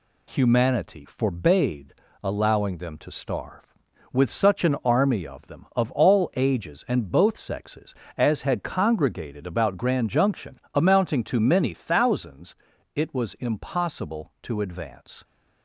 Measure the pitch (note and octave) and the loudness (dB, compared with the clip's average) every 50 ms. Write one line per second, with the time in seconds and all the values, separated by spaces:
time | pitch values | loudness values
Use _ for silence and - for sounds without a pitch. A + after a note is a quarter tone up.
0 | _ _ _ _ _ - - - C3 A#2+ A#2+ B2 B2+ C3 C3 A2 E2+ - - D2+ | _ _ _ _ _ -6 0 2 4 6 6 6 4 4 2 0 -2 -6 -14 -18
1 | C#2+ - - - A#2 G2+ E2+ F2 F2 E3 F#3 G3 D#3 G#2 D2+ C#2+ C#2 - - _ | -18 -18 -6 -2 -2 -2 -2 2 2 4 4 4 2 0 -2 -6 -14 -20 -20 _
2 | _ _ _ _ - G2 G#2 G2+ G#2 G#2+ A2 G#2+ G#2 G2+ F#2 D#2+ F2 E2+ D#2 D2+ | _ _ _ _ -4 -4 0 0 2 2 2 2 0 -2 -4 -6 -8 -10 -10 -10
3 | - - - - - - F#2+ D#2+ C2 - - - _ _ _ _ _ _ _ _ | -14 -14 -14 -14 -8 -6 -6 -6 -6 -10 -16 -20 _ _ _ _ _ _ _ _
4 | _ _ - B2+ C#3 B2 - - - G3+ G3 - - E3 C#3 - _ B2 A#2+ B2+ | _ _ 0 0 0 0 0 2 2 2 4 4 0 0 0 0 _ 2 2 4
5 | C#3 C#3 B2 G2 E2 C2+ C#2 C#2 - - - D2 C#2+ _ _ B2 A#2 A#2 - - | 4 2 0 0 -2 -8 -10 -14 -16 -18 -18 -18 -18 _ _ -2 -2 -2 2 4
6 | D3+ F3+ G3+ G3+ F3+ - _ C3 C3 C#3 C3+ A#2+ F#2+ D#2+ D2 - - - B2 B2+ | 6 6 6 4 2 -2 _ 0 0 2 0 0 -4 -8 -14 -14 -6 -2 -2 0
7 | A2 F2 E2 D3 G3 A3 G#3+ - - - D#2+ C2 - - - - - - - - | 0 2 2 2 2 2 0 -4 -10 -8 -8 -8 -10 -16 -20 -20 -20 -20 -20 -20
8 | - - - - B2 D3 D#3 - - C#3 C3 G#2 - - - F3+ G3 A3+ A#3+ F#3 | -20 -16 -2 0 2 2 2 0 0 -2 -2 -2 -4 -6 -2 0 0 0 2 2
9 | D3+ B2 F2+ - D#2+ D2 C#2 D2 D2+ F2+ E2 A2+ A2+ G#2 G2 F2+ A2 B2+ B2+ C3 | 0 0 0 -4 -10 -10 -12 -10 -10 -4 0 0 0 0 0 -2 -2 0 0 0
10 | A#2 G#2+ F2+ C#3+ F#3 G#3+ - - - C#3+ C#3 _ _ _ - D3 D#3 F#3+ G3 G3 | -2 0 2 2 2 2 0 -4 -12 -16 -16 _ _ _ 0 2 4 4 4 4
11 | F#3 - D#3+ B2+ A2 - - A#2 G#2+ B2+ E3 G3 E3 G#2 E2 - - - E3 F#3+ | 2 2 -2 -2 -2 0 0 2 4 4 4 4 2 0 -4 -8 -6 -2 0 0
12 | A#3+ B3+ F3 C3+ - D#2+ - C2+ E2+ - - _ _ _ _ _ _ _ _ C#3+ | 2 2 0 -2 -4 -12 -16 -18 -18 -20 -20 _ _ _ _ _ _ _ _ -4
13 | D#3+ D#3 - C3 A#2+ G#2 - _ C3 A#2+ A2+ G2 - - - F3 F3 E3+ - - | -4 -2 -2 -4 -4 -4 -4 _ -4 -4 -4 -4 -6 -6 -4 -2 -2 -2 -4 -6
14 | G2+ D#2 D#2 D#2 D#2 - _ _ - - A2+ G#2 G#2 F#2+ F2+ F2+ E2 C2 B1 - | -8 -8 -8 -10 -10 -12 _ _ -8 -6 -4 -4 -4 -4 -6 -8 -10 -10 -12 -20
15 | _ - - - - _ _ _ _ _ _ _ | _ -20 -20 -20 -20 _ _ _ _ _ _ _